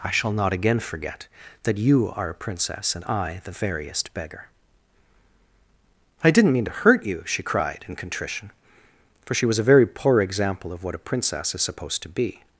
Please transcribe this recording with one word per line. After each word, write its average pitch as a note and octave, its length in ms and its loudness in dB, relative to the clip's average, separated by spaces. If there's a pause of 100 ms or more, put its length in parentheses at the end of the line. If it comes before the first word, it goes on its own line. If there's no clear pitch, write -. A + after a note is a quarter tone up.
I F#2+ 80 -4
shall - 200 -2
not G2+ 220 0
again A2 260 0
forget - 480 -10 (360)
that A2 140 0
you A#2 380 2
are F#2 140 -4
a - 140 -12
princess - 520 -6
and E2+ 100 -10
I F#2 400 -4
the F#2+ 80 -12
veriest E2+ 640 -6
beggar." - 380 -10 (1700)
"I D#3+ 80 8
didn't F#3 220 6
mean B2 140 2
to - 160 -10
hurt B3 240 4
you!" E2+ 180 -6
she - 180 -6
cried, D2+ 460 -4
in F2 80 -8
contrition, - 560 -10 (720)
for - 100 -4
she - 120 0
was A2+ 120 2
a A2 120 2
very C3+ 160 10
poor B2 340 2
example F#2+ 500 -2
of F2 120 -10
what F2+ 120 -6
a - 120 -12
princess - 480 -4
is F2+ 80 -4
supposed - 400 -6
to - 80 -14
be. G#2+ 320 -4 (180)